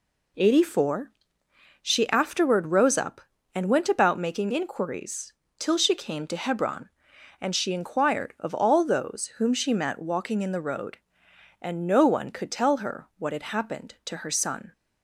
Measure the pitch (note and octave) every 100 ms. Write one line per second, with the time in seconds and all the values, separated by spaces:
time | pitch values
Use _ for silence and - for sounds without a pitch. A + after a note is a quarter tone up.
0 | _ _ _ - G3 C#4 E4+ - C#3+ D#3+
1 | C#4 _ _ _ _ _ - _ - -
2 | A3+ A#3 D#4+ - D#4 G#3+ E3 F3+ C4 B3
3 | - - _ _ _ F#3+ F#3 C#4 F4+ G4
4 | F#3+ F3 E3+ E3+ G3+ C#4 F4+ - F3+ F#2
5 | - - - _ _ _ - E4 - F4
6 | - D3+ D#3 E3+ C4 B3+ D3+ - - _
7 | _ - - _ F#3+ F3+ - F3+ E3+ -
8 | C#4+ G#3+ - - D#3+ - G#3+ D#4 D#4+ D#3
9 | - - - - A3+ B3 - G#3+ C#3+ -
10 | E3 E3+ - G#3+ F#3+ F#3 D3+ C3+ - -
11 | _ _ _ - - _ F3 E3+ E3+ G#3+
12 | D4+ D#3+ - - - - B3+ C#4+ G#3 -
13 | - _ D#3 D3+ - G#3+ A3+ - - -
14 | - E3 D#3 - E3 C3+ - _ _ _